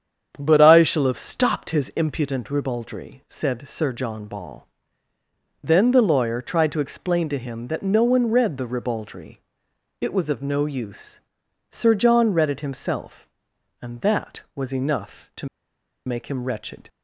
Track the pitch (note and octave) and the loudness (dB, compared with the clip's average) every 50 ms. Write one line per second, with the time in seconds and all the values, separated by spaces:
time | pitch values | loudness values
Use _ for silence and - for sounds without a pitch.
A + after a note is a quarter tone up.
0 | _ _ _ _ _ _ - - C#3+ C#3+ D#3 D3 D3+ D#3 E3 E3+ E3 - - E3 | _ _ _ _ _ _ -14 -6 2 4 8 10 10 10 10 10 8 6 2 0
1 | C#3 C3 B2 - - - - - B3+ A#3+ - - - - - D#3 C3 - - - | 0 0 0 -2 -8 -12 -2 0 0 0 0 -4 -6 -2 -2 -2 -2 -2 -4 -4
2 | D#3+ D#3 - - D3 - C#3 B2+ A2+ - C#3+ C#3+ C3 C#3 B2 A#2+ A2+ - A2+ F#2 | -4 -4 -2 -4 -4 -2 -2 -6 -6 -4 -6 -4 -2 -2 -4 -4 -6 -8 -10 -10
3 | C#2 - - - _ _ - - - C#3 B2+ A2+ C#3 - - - E3 C3+ A#2+ A2 | -10 -12 -16 -20 _ _ -10 -4 -4 -4 -4 -4 -8 -16 -6 -4 -4 -4 -2 -4
4 | C3 A#2 A2 A2 G#2 G#2 G#2+ G2+ F2+ D2+ A#1+ G#1+ - _ _ _ _ _ _ _ | -6 -6 -6 -8 -10 -10 -10 -10 -10 -12 -14 -16 -20 _ _ _ _ _ _ _
5 | _ _ _ _ _ _ _ _ _ _ _ _ - C3+ D#3+ F3+ A3+ B3 A#3+ C4 | _ _ _ _ _ _ _ _ _ _ _ _ 0 2 2 4 4 4 4 4
6 | A3+ F3+ D3+ C3+ A#2+ A2+ A#2 B2 - - - E3+ D#3+ D#3 - D#3 C#3+ - - - | 4 4 4 2 2 0 -2 -4 -6 -2 0 0 0 2 0 -2 -4 -4 -8 -8
7 | _ F3+ F3 F3 E3+ D3 C#3+ C3 A#2 B2+ A#2 A2+ A#2+ B2 D#3 - - F#3+ G3 A3 | _ 0 0 0 0 -2 -4 -6 -6 -8 -8 -8 -6 -6 -6 -4 -2 0 2 2
8 | A#3 A#3+ B3+ B3+ A#3+ A3+ A3 B3 B3 G3 D3 C3 C3 A2+ A#2+ B2 G#2+ B2+ A#2 A2 | 4 4 2 2 2 2 2 2 2 0 -2 -4 -4 -4 -4 -4 -2 -2 -4 -4
9 | G#2+ - - G2 D#2+ - - _ _ _ _ _ _ _ _ _ _ _ _ _ | -6 -10 -12 -14 -14 -14 -18 _ _ _ _ _ _ _ _ _ _ _ _ _
10 | A#3 - F4 G3+ D#3 C#3+ C#3 A2+ C3+ C#3 C#3+ C#3+ D3 D3+ C#3 C3 A2+ G2+ G2+ - | -4 -2 0 -2 0 0 -4 -4 -2 -2 -2 0 -2 -2 -2 -4 -6 -6 -10 -14
11 | - - - _ _ _ _ _ _ _ _ _ _ _ - - - A#3 A3+ F#3 | -18 -18 -20 _ _ _ _ _ _ _ _ _ _ _ -12 0 2 2 4 4
12 | A#3 A#3+ A#3 A#3+ A#3 A3 F#3 E3 D#3 C#3+ C#3 C3+ D3+ C#3 C3+ - - - D3 A2+ | 4 4 4 4 4 4 2 2 2 0 -2 -4 -6 -8 -8 -6 -4 -4 -4 -4
13 | - - - - - _ _ _ _ _ _ _ _ _ _ _ - A#2+ A#2+ A#2+ | -6 -10 -20 -20 -20 _ _ _ _ _ _ _ _ _ _ _ -12 -12 -10 -2
14 | - G3+ A3 C#3 - - - - - _ _ C#3 C3+ A#2+ C3+ C3 C3 D3 D3 A2 | 0 0 0 0 -4 -8 -18 -20 -20 _ _ -6 -6 -4 -2 -2 0 0 -2 -2
15 | G2+ - - - - _ _ - - C3+ _ _ _ _ _ _ _ _ _ _ | -4 -10 -18 -20 -20 _ _ -10 -10 -10 _ _ _ _ _ _ _ _ _ _
16 | _ B2+ B2 A#2+ - - C#3+ B2+ B2 C3 A2+ G#2+ - - - - - - _ _ | _ -4 -4 -4 -4 -6 -6 -4 -4 -4 -6 -6 -8 -12 -14 -14 -18 -20 _ _